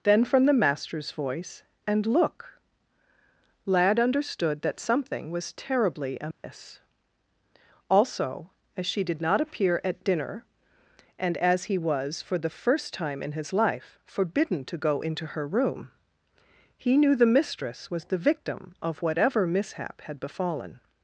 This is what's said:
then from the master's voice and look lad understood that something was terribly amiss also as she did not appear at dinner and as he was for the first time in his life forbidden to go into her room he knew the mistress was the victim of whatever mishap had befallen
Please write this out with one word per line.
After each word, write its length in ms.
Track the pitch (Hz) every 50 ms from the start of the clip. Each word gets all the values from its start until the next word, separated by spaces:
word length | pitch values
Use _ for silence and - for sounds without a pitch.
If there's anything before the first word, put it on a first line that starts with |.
| _
then 220 | 202 208 220 233
from 200 | - - 262 262
the 80 | 285 285
master's 580 | 254 170 143 139 - - - - 156 147 -
voice 520 | - - 143 131 127 160 180 - - - _ _ _ _ _
and 200 | - 208 214 202
look 540 | 220 233 330 359 - _ _ - - - _ _ _ _ _ _ _ _ _ _ _ _ _ _ _ _ _ _ _ _ _ _
lad 340 | 196 190 180 180 190 214 233
understood 640 | 233 254 247 285 294 - - - 175 156 151 151 -
that 160 | 156 - -
something 500 | - - 233 285 - - - 123 - 151
was 240 | 170 175 175 - -
terribly 640 | - - - 262 254 226 180 - 151 143 131 135 -
amiss 600 | - 160 - _ - - - - - - - - _ _ _ _ _ _ _ _ _ _ _ _ _ _ _ _ _ _ _ _ _ _
also 600 | 190 196 247 - - - 160 131 - - 165 190 _ _ _ _ _
as 120 | - 175
she 160 | - - 208 190
did 180 | 180 165 156
not 200 | 170 160 185 226
appear 380 | 311 - - - 202 180 175 - -
at 200 | 190 196 _ _
dinner 400 | 214 185 160 135 - 147 233 _ _ _ _ _ _ _ _ _ _ _ - _ _ _ -
and 180 | 185 180 170
as 280 | - 175 180 180 180 180
he 120 | - 202
was 440 | 180 160 160 147 135 139 143 165 -
for 180 | - - 190 170
the 100 | 151 160
first 460 | - - - 240 277 311 - - -
time 260 | - 175 147 139 139
in 120 | 147 151 143
his 200 | 156 147 - 185
life 460 | 196 226 180 113 127 - - - _ _
forbidden 600 | - - - 190 165 - 269 311 - 190 143 131
to 120 | - -
go 240 | 151 - 156 147 139
into 260 | - 160 160 - 165
her 200 | 151 - 160 147
room 440 | 143 170 233 277 190 127 - - 131 _ _ _ _ _ _ _ _ _ _ _ _ _ _ _ _ _
he 220 | _ - 247 254
knew 180 | 285 294 277 285
the 120 | 233 240
mistress 640 | 226 226 269 - - - - 143 120 117 - - -
was 140 | 175 170 -
the 120 | _ 185
victim 560 | 175 170 277 320 - _ - 127 - - - - _
of 220 | - 165 160 -
whatever 440 | 175 160 156 160 202 269 - 226 190
mishap 540 | 170 170 190 208 - - - 127 - - -
had 160 | - - 147
befallen 640 | 135 - 135 - - 185 180 165 135 95 87 82 127 _ _ _ _